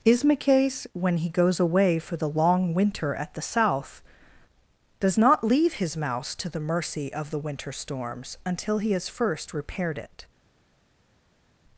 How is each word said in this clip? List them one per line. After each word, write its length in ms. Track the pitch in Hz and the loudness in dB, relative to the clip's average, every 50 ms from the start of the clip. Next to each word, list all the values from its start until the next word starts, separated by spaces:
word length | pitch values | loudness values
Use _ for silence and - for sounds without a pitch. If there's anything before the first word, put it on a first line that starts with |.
| _ | _
Ismaques, 800 | 226 240 240 - 294 294 285 - 277 269 262 269 269 262 - - - _ | 6 4 6 4 2 2 4 4 4 4 4 4 2 -2 -6 -12 -10 _
when 240 | 175 180 180 175 | -2 0 0 2
he 120 | 165 160 175 | 2 -2 0
goes 300 | - - 175 185 180 - | 2 4 4 4 4 2
away 400 | 180 165 165 190 202 185 165 165 | 2 2 4 4 4 4 2 0
for 180 | - - 175 | -2 -6 -6
the 120 | 151 160 147 | -4 -4 -2
long 440 | 156 151 156 170 180 185 185 175 160 | 0 2 4 4 4 4 2 0 2
winter 400 | 180 202 208 196 - 170 143 - | 2 2 0 0 -2 -4 -4 -4
at 220 | - 151 - - | -4 -6 -8 -8
the 60 | 165 | -10
South, 600 | - - - 233 226 196 143 135 139 - - - - - - _ - _ _ - _ _ _ _ _ _ _ _ _ _ _ _ | -8 -2 0 2 2 2 0 -2 -4 -10 -18 -20 -20 -20 -20 _ -20 _ _ -20 _ _ _ _ _ _ _ _ _ _ _ _
does 180 | - 190 - | 0 2 4
not 260 | 220 214 262 302 - - | 4 6 6 4 4 4
leave 300 | 214 247 294 330 339 - | 2 4 4 4 0 0
his 220 | - 196 156 - | -2 -4 -4 -2
mouse 400 | 160 147 135 120 123 135 - - | -4 -4 -2 -4 -4 -4 -6 -8
to 140 | - - 175 | -6 -6 -6
the 100 | - 160 | -6 -6
mercy 540 | 151 151 165 175 156 - - 156 143 131 - | -4 -2 -2 -2 -2 -2 -4 -4 -4 -6 -6
of 160 | 147 151 147 | -8 -8 -6
the 80 | - 147 | -6 -6
winter 320 | 151 151 143 - - 139 | -6 -6 -8 -8 -10 -10
storms 640 | 127 - - - 147 131 120 117 120 123 123 - - - - | -8 -8 -8 -6 -6 -6 -6 -8 -8 -10 -10 -10 -12 -6 -4
until 340 | 180 180 - - - 214 214 | -4 -4 -4 -2 -2 -2 0
he 120 | 202 220 | 0 0
has 180 | 196 180 - - | 0 -2 -2 -6
first 440 | - - 240 208 160 - - - - | -4 -2 -2 -2 -2 -4 -8 -8 -8
repaired 440 | 151 - - - - 180 165 151 | -8 -8 -6 -6 -4 -4 -4 -4
it. 280 | - - - _ - - _ _ _ _ _ _ _ _ _ _ _ _ _ _ _ _ _ _ _ _ _ _ _ _ _ _ _ _ _ _ | -8 -10 -14 _ -20 -20 _ _ _ _ _ _ _ _ _ _ _ _ _ _ _ _ _ _ _ _ _ _ _ _ _ _ _ _ _ _